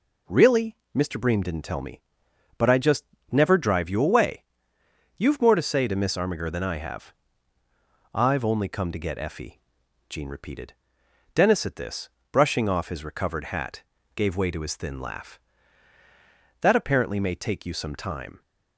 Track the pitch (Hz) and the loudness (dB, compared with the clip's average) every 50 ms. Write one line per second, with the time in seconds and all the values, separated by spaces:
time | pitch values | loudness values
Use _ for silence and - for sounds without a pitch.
0 | _ _ _ _ _ _ 87 117 196 254 247 226 226 220 - _ _ _ _ 131 | _ _ _ _ _ _ 6 6 8 8 6 4 -2 -4 -10 _ _ _ _ 0
1 | 147 - - - - 123 113 101 92 90 82 80 - - 90 71 67 64 67 - | 0 0 -2 -2 0 2 2 2 0 -2 -4 -6 -6 -6 -6 -6 -6 -8 -12 -14
2 | _ _ _ _ _ _ _ _ _ _ _ _ 117 117 127 131 127 151 143 - | _ _ _ _ _ _ _ _ _ _ _ _ 4 4 4 4 4 2 2 2
3 | _ _ _ _ _ _ - 135 151 165 185 180 135 110 95 90 85 82 95 104 | _ _ _ _ _ _ 2 2 4 6 4 4 4 2 2 2 0 0 0 0
4 | 135 170 214 240 180 - - - _ _ _ _ _ _ _ _ _ _ _ _ | 2 4 4 2 2 2 -2 -12 _ _ _ _ _ _ _ _ _ _ _ _
5 | _ _ _ _ 196 269 302 - 233 233 214 175 - - - 139 131 107 95 98 | _ _ _ _ 0 0 2 4 4 4 4 4 0 -2 0 0 0 0 0 0
6 | 101 92 - 95 90 92 90 78 82 80 78 87 95 95 85 76 78 69 58 - | 0 0 0 -2 -4 -4 -4 -4 -4 -4 -4 -4 -4 -4 -4 -6 -6 -8 -10 -10
7 | - - _ _ _ _ _ _ _ _ _ _ _ _ _ _ _ _ _ _ | -14 -18 _ _ _ _ _ _ _ _ _ _ _ _ _ _ _ _ _ _
8 | _ _ - 104 117 131 139 139 120 110 110 107 101 90 - - 95 85 80 82 | _ _ -2 0 0 2 2 0 0 0 0 0 -2 -4 -4 -4 -4 -4 -4 -6
9 | 78 80 67 - 76 78 - - 64 55 - _ _ _ _ _ _ _ _ _ | -6 -6 -6 -6 -8 -8 -8 -12 -14 -14 -16 _ _ _ _ _ _ _ _ _
10 | _ _ - 78 73 69 69 - - - 67 - 62 - - _ _ _ _ _ | _ _ -10 -10 -8 -8 -10 -12 -12 -12 -12 -12 -12 -16 -18 _ _ _ _ _
11 | _ _ _ _ _ _ _ - 185 214 214 - - 90 - - 64 55 - - | _ _ _ _ _ _ _ 4 4 4 4 2 0 -6 -6 -8 -10 -10 -10 -14
12 | - - _ _ _ _ - 123 151 143 - 127 113 104 95 87 85 - 92 76 | -16 -16 _ _ _ _ 4 4 4 4 2 0 0 2 0 0 -2 -4 -8 -8
13 | 78 76 _ - 98 85 80 78 71 - - 82 67 - - - _ _ _ _ | -8 -10 _ -4 -4 -4 -4 -4 -6 -6 -6 -6 -6 -8 -12 -18 _ _ _ _
14 | _ _ _ - 104 101 85 95 95 90 80 82 78 76 - _ - 76 67 65 | _ _ _ -2 -2 -2 0 0 -2 -2 -2 -4 -6 -6 -8 _ -8 -8 -8 -8
15 | 64 58 50 - - - - _ _ _ _ _ _ _ _ _ _ _ _ _ | -8 -10 -10 -12 -14 -18 -20 _ _ _ _ _ _ _ _ _ _ _ _ _
16 | _ _ _ _ _ _ _ _ _ _ _ _ - 180 226 233 - - 139 131 | _ _ _ _ _ _ _ _ _ _ _ _ 2 2 2 2 2 2 2 2
17 | 113 - 101 101 98 92 90 - - 120 101 - - 90 85 - - 76 73 - | 2 0 -2 -2 -2 -2 -4 -4 -4 -6 -6 -6 -6 -8 -8 -6 -8 -8 -8 -8
18 | - 98 80 69 60 - - - _ _ _ _ _ _ _ | -8 -8 -8 -8 -10 -14 -18 -20 _ _ _ _ _ _ _